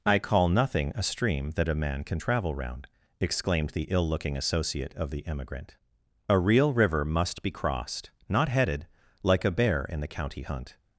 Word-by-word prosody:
"I 105 - +7
call 90 -2 +3
nothing 90 - +2
a 100 - -3
stream 75 - 0
that 85 0 0
a 80 - +1
man 70 -2 -3
can 85 - -4
travel 85 - 0
round," 65 0 -8 0.3
exclaimed 80 -6 0
the 80 - -4
ill 90 -3 +2
looking 75 -3 -3
associate 80 -2 -1
of - - -4
the 75 +4 -7
emigrant: 70 -5 -8 0.5
"a 100 - +7
real 120 +11 +6
river 95 - +4
must 80 +4 -1
be - - -2
crossed; - - -4 0.2
not 155 - +3
headed, 120 - +1 0.4
like 95 +1 +4
a 100 - +3
bear 120 +4 +2
in 80 -5 -6
the 75 - -4
county - - -7
hunt." 65 -2 -8
80 Hz, 185 wpm, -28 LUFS, 75-100 Hz, 0.5 s, I